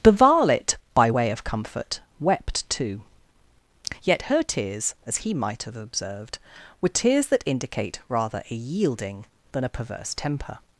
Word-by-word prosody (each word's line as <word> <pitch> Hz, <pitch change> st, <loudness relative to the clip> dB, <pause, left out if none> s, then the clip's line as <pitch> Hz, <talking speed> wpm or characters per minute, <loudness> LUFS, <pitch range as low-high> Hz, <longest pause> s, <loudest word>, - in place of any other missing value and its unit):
The 220 Hz, -, +13 dB
varlet, 265 Hz, +10 st, +6 dB, 0.2 s
by 115 Hz, -, +7 dB
way 115 Hz, -1 st, +2 dB
of 110 Hz, -, -5 dB
comfort, 110 Hz, -2 st, -5 dB, 0.2 s
wept -, -, 0 dB
too: 100 Hz, 0 st, -2 dB, 1.0 s
yet -, -, +3 dB
her 300 Hz, +5 st, +3 dB
tears, 105 Hz, -, -2 dB
as -, -, 0 dB
he 220 Hz, -, -4 dB
might 115 Hz, -, -3 dB
have 120 Hz, -, -11 dB
observed, 105 Hz, -2 st, -6 dB, 0.4 s
were 180 Hz, -, +3 dB
tears 270 Hz, +4 st, +4 dB
that 265 Hz, -, +3 dB
indicate 135 Hz, -3 st, -3 dB
rather 115 Hz, -2 st, -1 dB
a -, -, -6 dB
yielding 115 Hz, -, -3 dB, 0.3 s
than 135 Hz, -2 st, -2 dB
a 125 Hz, -, -2 dB
perverse 120 Hz, -1 st, -7 dB
temper. 145 Hz, -1 st, -5 dB
120 Hz, 150 wpm, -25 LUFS, -, 1.0 s, The